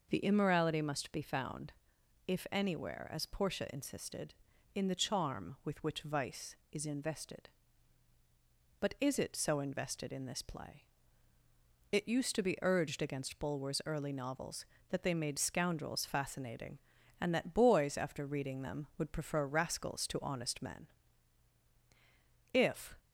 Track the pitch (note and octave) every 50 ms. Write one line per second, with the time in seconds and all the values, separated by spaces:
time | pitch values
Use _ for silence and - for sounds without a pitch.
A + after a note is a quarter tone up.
0 | _ _ - - - G3+ G3+ G#3 G3+ F#3+ F3+ E3+ E3 E3 D#3 D#3 D3+ D3 C#3+ -
1 | - - - D#3 C#3 - - C3+ B2 - - - C#3+ D3+ - _ _ _ _ _
2 | _ _ _ _ _ - F#3 F3+ - - - G3+ G3+ G3+ E3 - - E2+ B1+ -
3 | - - - D#3+ - - - - G3+ F#3+ - - - - - C#3 - - - -
4 | - - - - - D#3 - _ - _ _ _ _ _ _ G3+ G3 F#3+ F#3 -
5 | - - A3 F#3+ E3 C#3 B2+ G2+ - E2 C3+ - - D3+ D3 - - D#3 - -
6 | - D3 D3+ D3 B2+ - - - - - - _ _ _ - D#3 D3 D3+ D3 C#3+
7 | C#3+ D#3 D3+ - - - - - _ - _ _ _ _ _ _ _ _ _ _
8 | _ _ _ _ _ _ _ _ _ _ _ _ _ _ _ _ - G3+ - -
9 | C4+ C#4+ C4+ - E3+ - - - - - D3+ C#3+ C#3 C#3 C3+ C3+ C3 - - -
10 | C#3 B2+ C3+ C3+ C3 B2 C3 - - - - - - - - D3 _ _ _ _
11 | _ _ _ _ - _ _ _ _ _ _ _ _ _ _ _ _ _ - G#3
12 | - - A3+ C4 B3 - - - F#3 F#3 - - - F#3 F#3 F3+ D#3+ D3 C3+ -
13 | D#3 D3 D3 C3 C3+ - - _ D#3+ D3 D3 C#3 C3+ C#3 C3+ - - D#3+ D#3 D3
14 | C#3+ C#3+ C#3 C3+ B2 B2+ C3 - - - - - - _ - - _ _ - F3+
15 | - F#3+ E3+ E3 D#3 D3 C#3 - - - - F3+ F3 F3+ E3+ D3 C#3+ B2+ A#2+ -
16 | - - - C#3+ C#3 - - C#3+ C3 A#2+ A#2 - - - - - _ _ _ -
17 | - - - - - F3 E3+ D#3+ - F#3 - G#3 A#3+ B3 G#3+ D#3+ C#3+ C#3+ - -
18 | - - - - C#3+ C#3 D3 C#3+ C3+ C3+ C3 C3 C3+ F2 F#2+ C#3+ D3 - - -
19 | D#3+ - - - D3+ - - D#3 C#3+ C3+ C#3+ D#3+ E3+ E3 - - - - - -
20 | - - - - - C#3 C#3 B2 A#2 - - - - G#2 - - - - - _
21 | _ _ _ _ _ _ _ _ _ _ _ _ _ _ _ _ _ _ - _
22 | _ _ _ _ _ _ _ _ _ _ - B3+ A3 D3 B2+ - - - - -
23 | _ _